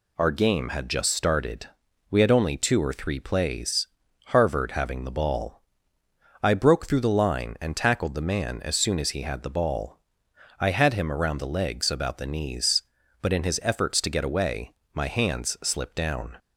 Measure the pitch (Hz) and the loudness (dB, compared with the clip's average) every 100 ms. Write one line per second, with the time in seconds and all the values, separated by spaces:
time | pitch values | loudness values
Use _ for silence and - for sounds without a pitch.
0 | _ - 82 71 110 90 62 69 64 69 | _ 0 0 4 2 2 -2 -6 -4 -2
1 | - - 85 78 62 57 - _ _ _ | -2 0 2 2 -2 -10 -14 _ _ _
2 | _ 104 107 123 92 69 - 120 71 - | _ 4 6 6 4 0 2 2 0 -4
3 | - 69 - 95 82 58 58 - - _ | -4 -4 0 0 0 -2 -4 -4 -4 _
4 | _ _ - 127 107 73 64 - 65 64 | _ _ 2 4 4 2 -2 -2 -4 -4
5 | 64 67 76 65 57 _ _ _ _ _ | -6 -2 0 0 -6 _ _ _ _ _
6 | _ _ _ - 104 101 127 170 - 139 | _ _ _ -2 2 6 6 6 4 2
7 | 117 104 104 67 58 - 80 - 120 120 | 4 4 2 0 -4 -6 -6 0 0 2
8 | 82 69 80 101 65 62 - - - 90 | -2 -2 -2 -2 -2 -6 -4 -2 0 0
9 | 71 71 67 65 65 76 82 60 53 _ | -2 -4 -6 -6 -4 -2 -2 -2 -6 _
10 | _ _ _ _ - _ 98 95 147 107 | _ _ _ _ -20 _ -2 4 2 2
11 | 80 73 82 71 67 82 82 60 - 69 | -2 0 0 -2 -4 -2 -2 -2 -4 -2
12 | 65 - 67 78 71 60 - - _ _ | -4 -4 -6 -4 -6 -2 0 0 _ _
13 | _ _ 92 90 87 82 110 - 98 - | _ _ 0 0 0 -2 -2 0 0 0
14 | - 80 69 85 87 55 62 _ _ - | 0 -2 0 0 0 -2 -10 _ _ -4
15 | 71 98 101 64 60 - - - 64 - | -2 0 -2 -2 -6 -6 -4 -4 -4 -4
16 | 80 65 60 - _ | -4 -4 -8 -14 _